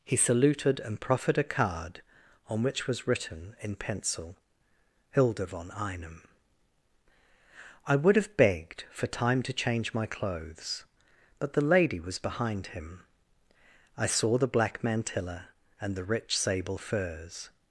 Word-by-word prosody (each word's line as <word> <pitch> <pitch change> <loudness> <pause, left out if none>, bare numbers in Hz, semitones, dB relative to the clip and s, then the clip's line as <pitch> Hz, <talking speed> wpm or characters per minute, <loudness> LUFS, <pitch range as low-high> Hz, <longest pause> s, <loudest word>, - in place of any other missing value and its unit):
He 135 - 0
saluted 135 +3 +5
and 110 -2 -7
proffered 130 +5 +1
a 150 - +5
card 90 - -2 0.5
on 110 0 -2
which 135 - -1
was 125 -2 -3
written 100 -4 -3
in 105 -1 -6
pencil, 85 -3 -4 0.8
"Hilda 120 -8 +3
von 90 -1 -11
Einem". 90 -6 -8 1.6
I 140 - +4
would 185 +9 +6
have 210 -1 +2
begged 85 - +3
for - - -4
time 125 +1 +1
to 130 - -5
change 115 -3 -1
my 110 -2 -1
clothes, 80 -7 -6 0.5
but 145 0 -4
the 150 -1 +3
lady 170 - +5
was 90 +2 -6
behind 105 -4 -4
him. 90 +1 -13 0.9
I - - 0
saw 115 +2 +4
the 135 - +2
black 115 -4 +1
mantilla 100 -6 -3 0.3
and 100 -1 -5
the 95 -1 -6
rich 115 +3 0
sable 95 -1 -1
furs. 85 -4 -6
110 Hz, 140 wpm, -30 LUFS, 90-130 Hz, 1.6 s, would